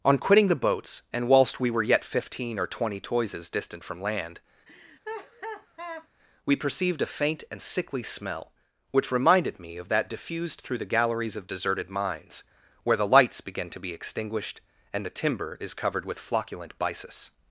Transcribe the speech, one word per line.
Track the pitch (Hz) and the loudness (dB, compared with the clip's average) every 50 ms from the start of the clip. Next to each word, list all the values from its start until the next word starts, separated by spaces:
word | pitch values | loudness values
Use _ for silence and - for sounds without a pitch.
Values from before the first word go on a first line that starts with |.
| _ | _
On | 139 139 | 6 4
quitting | 139 - - 202 214 214 | 4 6 6 6 8 8
the | 185 175 | 6 2
boats, | 127 113 107 95 95 - - - - _ _ - | 2 2 2 2 0 -2 -8 -12 -12 _ _ -4
and | 123 120 | -4 4
whilst | 120 135 135 131 - - - | 8 8 8 8 6 2 0
we | 127 123 | 0 0
were | 117 117 107 | 2 0 4
yet | 113 120 104 - | 4 4 4 4
fifteen | - - 127 - - - - 123 120 113 | 0 -4 -4 -2 -2 -8 -6 -6 -4 -2
or | 101 90 | -2 -2
twenty | - - - 120 110 104 98 | -2 -2 -2 -2 -2 -2 -4
toises | - - 120 120 117 98 - 87 82 - | -4 -2 0 0 0 0 -4 -8 -10 -4
distant | - 104 - - - 87 - | -4 -4 -4 -4 -12 -14 -10
from | - 87 87 | -10 -8 -4
land, | 95 104 110 101 82 85 87 - _ _ _ _ _ - - - - - - _ _ 427 440 415 - - _ - - 453 427 359 - _ _ - 339 339 330 320 - _ _ _ _ _ _ _ _ | -2 -2 -2 -2 -4 -6 -10 -16 _ _ _ _ _ -20 -20 -20 -20 -20 -20 _ _ -10 -10 -10 -12 -18 _ -12 -10 -10 -10 -10 -14 _ _ -12 -10 -10 -10 -12 -14 _ _ _ _ _ _ _ _
we | 143 143 | -2 -2
perceived | 139 - 143 - - 185 180 170 139 | 0 0 -4 -2 0 -2 -2 0 -2
a | 123 | -4
faint | - - - 147 151 156 147 - _ | -4 -2 -2 -2 -2 -2 -4 -8 _
and | 110 101 | -12 -10
sickly | - - - 190 170 - - 127 | -10 -4 -4 -4 -4 -4 -6 -6
smell, | 113 - - - 104 98 85 80 - _ _ _ _ _ _ _ _ _ | -6 -6 -8 -6 -6 -6 -6 -6 -8 _ _ _ _ _ _ _ _ _
which | - 135 131 - | 2 2 2 2
reminded | 131 123 131 160 180 190 151 117 - - | 0 4 6 6 6 6 4 0 -6 -6
me | 87 82 82 87 | -14 -12 -10 -10
of | 87 95 | -4 0
that | 113 110 107 95 | 0 0 0 0
diffused | 110 - - - 165 165 170 165 - - | -8 -10 -8 -8 -6 -4 -4 -6 -6 -10
through | - - 127 | -6 -6 -4
the | 113 107 | -4 -2
galleries | 98 113 113 120 117 117 113 117 113 95 | 2 2 2 4 2 0 -2 -2 -4 -4
of | 107 92 | -6 -6
deserted | 92 98 92 - 98 95 95 87 90 | -6 -6 -2 0 0 0 0 -2 -4
mines, | 98 98 101 95 85 76 - - - - - _ _ _ _ _ _ _ | -4 -2 -2 -2 -4 -6 -10 -12 -12 -12 -12 _ _ _ _ _ _ _
where | _ 117 117 | _ 2 2
the | 101 104 | 4 4
lights | 101 120 135 135 113 - - | 8 8 8 8 6 -2 -10
begin | - 101 92 95 90 90 | -12 -8 -6 -6 -6 -6
to | - 95 | -8 -10
be | 90 90 85 | -8 -8 -8
extinguished, | - - - - 113 110 107 110 107 98 - - - _ _ _ _ _ _ | -8 -8 -6 -4 -4 -4 -2 -4 -4 -4 -6 -12 -14 _ _ _ _ _ _
and | - 104 | -6 -4
the | 101 92 | -4 -4
timber | _ - - 156 127 87 85 78 82 - | _ 0 0 0 0 0 -4 -8 -6 -8
is | 101 92 | -6 -8
covered | - - - 101 92 95 85 | -6 -2 -2 -2 -2 0 -2
with | 95 90 - | -2 -6 -6
flocculent | - - 120 110 107 - 98 90 87 85 - | -4 0 0 0 0 -2 -8 -10 -10 -12 -6
byssus. | _ 90 87 90 - - - - - - - _ _ _ _ | _ -2 -2 -2 -4 -10 -10 -8 -8 -8 -10 _ _ _ _